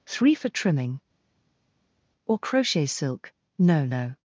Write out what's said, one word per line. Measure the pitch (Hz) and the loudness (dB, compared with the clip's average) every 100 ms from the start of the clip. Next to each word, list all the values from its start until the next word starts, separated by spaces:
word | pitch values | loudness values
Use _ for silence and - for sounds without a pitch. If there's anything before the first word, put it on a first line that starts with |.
Three | - - 262 | -12 2 4
for | 311 247 | 4 -2
trimming; | - 196 143 123 131 _ _ _ _ _ _ _ _ _ _ _ _ - | -2 0 0 -2 -8 _ _ _ _ _ _ _ _ _ _ _ _ -4
or | 220 | -4
crochet | - 262 247 175 143 | 0 -2 0 0 -2
silk | - 139 123 - _ _ - | -2 -4 -6 -12 _ _ 2
No | 175 165 | 4 4
No. | 131 127 123 131 _ | 0 -4 -6 -10 _